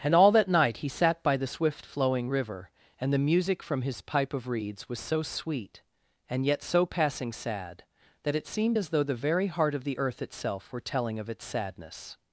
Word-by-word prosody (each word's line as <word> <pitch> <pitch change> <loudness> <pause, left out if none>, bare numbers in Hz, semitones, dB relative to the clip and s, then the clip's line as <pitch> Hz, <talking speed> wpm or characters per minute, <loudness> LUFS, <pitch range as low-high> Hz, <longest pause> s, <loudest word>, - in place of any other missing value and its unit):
And 145 +3 +4
all 195 +4 +11
that 215 -2 +6
night 160 -10 +4
he 145 - -4
sat 165 +4 +2
by 140 -4 +3
the 135 0 -3
swift 155 +4 -1
flowing 130 -3 0
river, 110 -9 -3 0.3
and 135 +2 0
the 140 - +4
music 175 +6 +2
from 135 -4 -2
his 130 -2 -4
pipe 140 -2 -1
of 130 -3 -4
reeds 105 -4 -5
was 120 -1 -5
so 160 0 -1
sweet 145 -8 -5 0.5
and 130 +2 -1
yet 145 0 +2
so 175 0 +4
passing 145 -8 -1
sad, 100 -7 -7 0.4
that 145 0 -1
it 155 - -2
seemed 220 +1 +1
as 200 -6 0
though 150 -3 +3
the 140 -1 -1
very 155 +10 +1
heart 160 -5 +1
of 140 -3 -4
the 135 -3 -3
earth 135 -3 -2
itself 95 -1 -6
were 125 - -5
telling 120 -5 -2
of 110 - -8
its 115 - -8
sadness. - - -7
140 Hz, 215 wpm, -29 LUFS, 125-160 Hz, 0.5 s, all